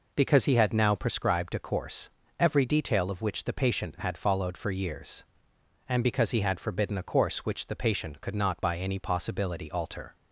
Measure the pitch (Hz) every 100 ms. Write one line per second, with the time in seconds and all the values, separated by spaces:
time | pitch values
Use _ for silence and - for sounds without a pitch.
0 | _ - 135 139 - 120 107 110 107 101
1 | 117 - 110 87 87 98 - 95 - -
2 | - _ _ - 165 147 127 151 - 104
3 | 92 92 110 - - - 127 - 85 -
4 | 98 87 104 95 90 90 104 95 92 76
5 | - - - _ _ _ _ _ - 123
6 | 117 - 117 117 101 92 - 92 101 98
7 | - 139 95 - - - - - 117 104
8 | - 73 - 101 101 87 90 87 95 98
9 | - 87 - 92 95 82 78 87 82 -
10 | - _ _